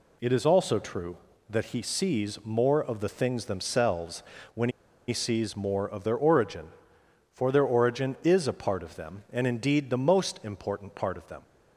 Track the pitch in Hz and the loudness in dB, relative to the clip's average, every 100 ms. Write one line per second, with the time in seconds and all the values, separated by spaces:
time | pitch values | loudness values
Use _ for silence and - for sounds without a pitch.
0 | _ _ 120 123 151 185 - 107 - 101 | _ _ 0 2 6 4 4 -2 -2 -8
1 | 87 87 - _ - 110 - 123 - - | -8 -12 -20 _ -4 -4 -2 -6 -4 -2
2 | 196 123 104 - 110 110 131 147 135 110 | 0 0 -2 -6 -4 2 4 2 0 -4
3 | 101 - 127 123 - 95 - 127 120 85 | -4 -2 -2 -2 -4 -6 -2 2 2 0
4 | 82 - - - - - 120 - _ _ | -6 -12 -16 -20 -14 -2 -2 -2 _ _
5 | - 120 - 113 107 104 98 98 101 104 | -6 -4 0 0 -2 -4 -2 -2 -2 -4
6 | 104 117 151 156 104 90 80 - _ _ | -2 2 4 4 2 -6 -14 -20 _ _
7 | _ _ _ - 127 143 135 120 120 120 | _ _ _ -2 2 4 4 4 4 2
8 | 135 131 160 185 131 101 - 95 85 - | -4 0 2 4 2 -2 -2 -2 -6 -12
9 | 78 98 - 120 127 117 135 147 135 127 | -12 -14 -6 -2 0 0 2 0 0 0
10 | 135 190 - - 107 101 - 101 98 - | 4 4 2 -8 -10 -8 -6 -6 -8 -6
11 | 101 87 - 73 _ _ _ | -4 -4 -12 -18 _ _ _